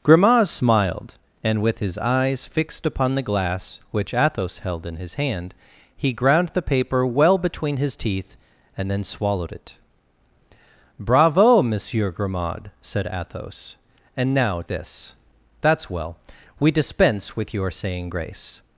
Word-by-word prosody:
Grimaud 205 +9 +7
smiled; 110 - +1 0.2
and 110 -1 +1
with 115 +1 +1
his 95 -5 -4
eyes 130 +2 0
fixed 160 0 -2
upon 135 -3 0
the 135 - 0
glass 95 -5 -2
which 105 +1 -3
Athos 100 - 0
held 90 -6 -6
in 85 - -8
his 90 +1 -8
hand, 110 -11 -3 0.4
he 135 - -1
ground 140 +9 +3
the 185 - 0
paper 130 -2 +1
well 150 +9 +5
between 160 -5 -3
his 140 -1 -1
teeth 95 -5 -4 0.4
and 95 0 -4
then 100 +1 -2
swallowed 100 -4 -2
it. - - -15 1.2
"Bravo, 170 - +6
Monsieur 110 -2 -1
Grimaud!" 90 -2 -5
said - - -2
Athos; - - -8 0.4
"and 130 +1 +1
now 110 -11 +1
this. - - -5 0.5
That's 155 +1 +2
well. 85 -2 -7 0.4
We 150 +2 +5
dispense 115 -10 +2
with 110 0 -5
your 95 -3 -2
saying 90 0 -5
grace." 85 -2 -7
115 Hz, 140 wpm, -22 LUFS, 95-145 Hz, 1.2 s, Grimaud